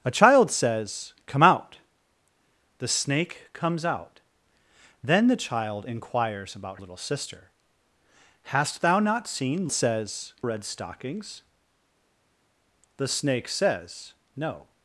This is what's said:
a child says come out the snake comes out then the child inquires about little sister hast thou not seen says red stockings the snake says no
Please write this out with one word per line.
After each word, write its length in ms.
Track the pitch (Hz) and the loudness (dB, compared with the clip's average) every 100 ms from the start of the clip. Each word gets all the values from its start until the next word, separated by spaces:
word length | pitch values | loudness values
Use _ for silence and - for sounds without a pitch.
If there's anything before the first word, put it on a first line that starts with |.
a 60 | 131 | -4
child 420 | - 220 277 185 | 8 8 8 4
says 600 | - 123 110 107 - - _ - | 2 0 0 -6 -10 -14 _ -4
come 160 | 139 | 6
out 340 | 170 151 - - _ _ _ _ _ _ _ _ _ _ | 8 8 -2 -20 _ _ _ _ _ _ _ _ _ _
the 80 | 123 | -4
snake 640 | - - 143 175 - - | -2 0 -2 -2 -8 -20
comes 320 | - 170 165 | -4 -2 -2
out 360 | 170 113 82 _ _ _ _ _ _ _ - _ | -4 -6 -10 _ _ _ _ _ _ _ -20 _
then 240 | 117 180 240 | 2 4 6
the 80 | |
child 500 | 254 - 117 107 104 | 2 0 -4 -2 -6
inquires 720 | 101 113 - 123 113 101 95 | -8 -10 -4 -2 0 -4 -10
about 240 | 98 95 95 | -12 -12 -12
little 200 | 95 90 | -16 -14
sister 560 | - 143 - - 90 _ _ _ _ _ _ _ _ _ | -6 -6 -6 -14 -20 _ _ _ _ _ _ _ _ _
hast 360 | - 139 147 - | -4 -2 -2 0
thou 200 | 170 190 | 2 2
not 280 | 214 226 - | 2 -2 -6
seen 400 | - 127 165 165 | -4 -2 -2 -4
says 600 | - 123 110 104 - - _ | 0 0 0 -6 -10 -14 _
red 220 | 120 110 | -6 -6
stockings 800 | 98 - 90 - 127 196 202 - _ _ _ _ _ _ _ _ _ _ _ _ _ _ _ - | -8 -10 -12 -10 -10 -10 -12 -18 _ _ _ _ _ _ _ _ _ _ _ _ _ _ _ -6
the 120 | 135 | -4
snake 400 | - 147 127 - | -2 0 0 -2
says 640 | - 190 95 87 - - _ _ 131 | 0 0 0 -8 -18 -20 _ _ -8
no 320 | 156 85 67 _ | -8 -8 -16 _